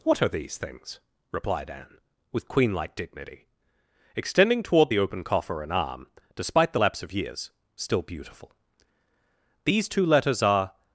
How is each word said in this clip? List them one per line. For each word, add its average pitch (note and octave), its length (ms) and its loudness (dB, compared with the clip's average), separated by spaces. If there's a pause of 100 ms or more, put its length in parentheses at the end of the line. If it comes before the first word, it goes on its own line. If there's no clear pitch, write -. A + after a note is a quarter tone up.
"What - 180 2
are - 80 2
these D2 280 -8
things?" - 420 -14 (320)
replied E2 380 -4
Anne, C2+ 300 -16 (320)
with - 160 -4
queen B2 260 2
like D#2+ 220 -6
dignity, - 520 -12 (680)
extending A3 480 2
toward D#3 260 6
the A2 120 0
open F#2+ 260 -2
coffer E2 360 -2
an D#2 120 -6
arm, C2+ 340 -4 (300)
despite - 360 0
the A#2 80 0
lapse G#2 240 2
of D#2 120 -12
years, C#2 380 -6 (240)
still - 260 -2
beautiful. - 500 -14 (1120)
"These G3 240 2
two G3 160 0
letters C#3+ 380 4
are G2+ 320 4 (200)